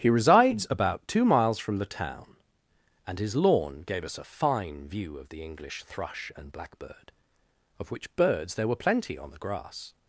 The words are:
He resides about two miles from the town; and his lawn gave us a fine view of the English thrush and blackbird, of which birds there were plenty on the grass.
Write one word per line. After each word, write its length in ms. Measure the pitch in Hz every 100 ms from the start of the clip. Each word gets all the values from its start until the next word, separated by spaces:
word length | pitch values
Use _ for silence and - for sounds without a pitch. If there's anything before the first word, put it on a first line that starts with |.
He 80 | 117
resides 560 | 117 117 202 262 220 -
about 360 | 90 95 90 -
two 200 | 214 247
miles 320 | 135 113 113
from 180 | - 101
the 80 |
town; 540 | 101 - 78 64 - _ _ _ _ _ _ _ -
and 120 | 90
his 180 | 104 120
lawn 460 | 190 139 73 69
gave 200 | 85 92
us 140 | 80 -
a 160 | -
fine 560 | - 151 123 87 71 73
view 300 | 101 87 71
of 100 | 65
the 160 | 80
English 380 | 80 76 71 -
thrush 500 | - - 85 - - -
and 160 | 69
blackbird, 580 | 78 82 - 67 - - _ _ _ _ _ _ _
of 140 | -
which 240 | 123 - -
birds 380 | 175 90 87
there 140 | - 110
were 80 | 120
plenty 420 | 180 240 - -
on 120 | 73
the 140 | -
grass. 480 | 95 98 - - - _